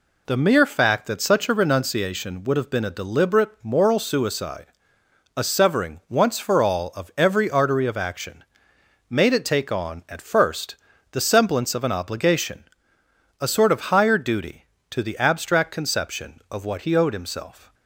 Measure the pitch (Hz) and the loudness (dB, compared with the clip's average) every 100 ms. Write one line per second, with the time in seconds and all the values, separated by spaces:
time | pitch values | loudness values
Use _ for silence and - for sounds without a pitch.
0 | _ _ - 127 165 277 277 - 117 107 | _ _ -4 0 4 4 4 4 2 2
1 | - 104 - 202 - 214 175 135 127 117 | -2 -6 2 0 2 0 2 2 0 -4
2 | 95 92 101 90 101 143 131 123 104 90 | -4 -6 -8 -8 -2 -2 0 -4 -4 -6
3 | 95 120 185 214 214 _ 110 131 208 226 | -4 0 2 2 0 _ -2 2 2 2
4 | - 143 110 - 85 65 - _ _ _ | -2 -2 -2 -4 -8 -12 -18 _ _ _
5 | _ _ _ - - - 190 139 85 78 | _ _ _ -4 -2 4 4 4 -4 -10
6 | _ 123 226 - - 185 107 90 87 - | _ 0 0 0 0 2 4 0 -4 -10
7 | 90 - 180 202 208 139 139 135 127 110 | -10 0 0 2 0 0 2 0 -2 -2
8 | 90 - - 82 _ _ _ _ _ _ | -6 -6 -14 -14 _ _ _ _ _ _
9 | _ 123 220 240 - 143 135 101 82 85 | _ 2 2 2 0 -2 0 -4 -4 -10
10 | - - - - 113 - - - _ _ | -14 -16 -2 2 2 -2 -12 -16 _ _
11 | _ 131 - 220 226 135 123 120 127 92 | _ -6 2 4 4 0 -2 -2 -2 -2
12 | 87 110 170 170 - - _ _ _ _ | -4 0 0 0 -2 -10 _ _ _ _
13 | _ _ _ _ 135 - 220 156 - 190 | _ _ _ _ -4 2 4 2 2 2
14 | 214 220 123 110 87 - _ _ _ - | 4 2 0 -4 -4 -16 _ _ _ -6
15 | 110 - 131 165 - 170 156 - 151 107 | -6 0 0 0 0 0 0 -6 -4 -4
16 | 82 - 78 - _ 104 104 92 160 165 | -4 -10 -12 -18 _ -8 -6 -6 0 2
17 | 165 101 87 - 80 - _ _ | 2 -2 -8 -10 -12 -20 _ _